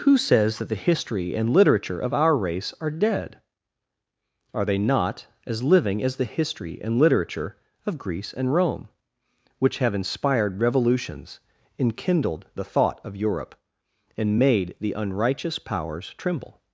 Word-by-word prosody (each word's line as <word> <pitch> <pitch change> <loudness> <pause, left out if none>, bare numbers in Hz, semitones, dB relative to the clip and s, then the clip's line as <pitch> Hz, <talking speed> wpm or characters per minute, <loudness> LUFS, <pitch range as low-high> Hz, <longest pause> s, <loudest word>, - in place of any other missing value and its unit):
Who 280 -1 +7
says 110 - +3
that - - -5
the 110 -3 -4
history 105 - 0
and 110 +2 0
literature 105 - +5
of 125 - -2
our 155 +2 +4
race 95 -4 -3
are 155 - -1
dead? 195 +7 -1 1.1
Are 100 - -1
they 100 -1 +1
not 100 - 0 0.2
as 115 0 -4
living 130 - +4
as 130 0 -1
the 130 - -1
history 120 - -4
and 115 +2 -1
literature 145 - +2 0.3
of - - -3
Greece 95 +5 -6
and 130 0 -1
Rome, 175 +2 +1 0.7
which 135 0 +2
have 125 -6 +1
inspired 100 0 0
revolutions, 120 +1 0 0.4
enkindled 130 - 0
the - - -4
thought - - +1
of 100 - -10
Europe, 105 0 -3 0.6
and 110 +1 +1
made 110 -10 +3
the 105 0 -2
unrighteous 115 - -1
powers 85 - -6
tremble? 180 -6 -5
115 Hz, 145 wpm, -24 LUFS, 100-150 Hz, 1.1 s, Who